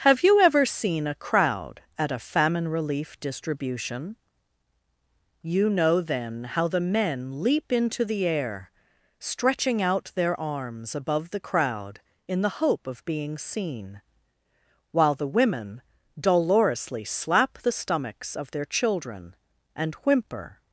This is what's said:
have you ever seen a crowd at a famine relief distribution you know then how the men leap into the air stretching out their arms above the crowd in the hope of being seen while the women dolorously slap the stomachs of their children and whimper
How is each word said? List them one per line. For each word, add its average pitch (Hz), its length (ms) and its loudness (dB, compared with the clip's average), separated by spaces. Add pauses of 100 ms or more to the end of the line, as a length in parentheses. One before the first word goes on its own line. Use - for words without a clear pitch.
have 269 180 6
you 415 160 8
ever 294 260 6
seen 165 400 -2
a 147 80 -2
crowd 113 680 0 (140)
at 151 160 -2
a 127 60 -2
famine 165 520 0
relief 156 500 -4
distribution 139 960 -6 (1300)
you 185 260 0
know 175 320 4
then 120 440 -4
how 165 220 -2
the 170 120 0
men 160 640 -2
leap 285 280 0
into 240 320 0
the 202 220 -2
air 123 460 -2 (480)
stretching - 600 -2
out 185 360 0
their 175 240 0
arms 131 560 -6
above 151 340 -2
the 208 100 -6
crowd 113 600 -2 (280)
in 185 140 0
the 208 160 0
hope 294 300 0
of 127 180 -10
being 151 320 -4
seen 117 640 -8 (920)
while 156 220 4
the 143 140 -2
women 139 560 0 (360)
dolorously 170 840 2
slap - 540 0
the 240 160 0
stomachs - 640 -6
of 143 160 -8
their 143 120 -4
children 123 680 -4 (400)
and 156 200 -2 (100)
whimper 226 560 0 (120)